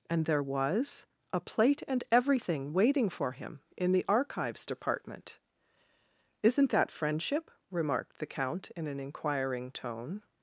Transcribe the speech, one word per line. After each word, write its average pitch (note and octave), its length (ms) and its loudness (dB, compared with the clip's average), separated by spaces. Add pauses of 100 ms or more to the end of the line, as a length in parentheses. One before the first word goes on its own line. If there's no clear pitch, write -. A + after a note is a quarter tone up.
And E3 160 0
there D3+ 180 2
was C#3 640 -2 (260)
a F3+ 80 0
plate B3+ 480 2
and B3+ 240 0
everything A3+ 640 2
waiting A3+ 360 4
for C3 240 -2
him B2+ 280 -12 (160)
in F3+ 140 2
the F#3 160 2
Archives F#3+ 580 0
Department! - 720 -6 (1000)
Isn't B3+ 300 4
that E3 200 4
friendship?" D#3+ 600 -2 (200)
remarked D#3 480 -2
the D3 80 -4
count C#3+ 500 -4
in D#3+ 100 -4
an C#3 120 -6
inquiring C3+ 720 -4
tone. B2+ 520 -8 (200)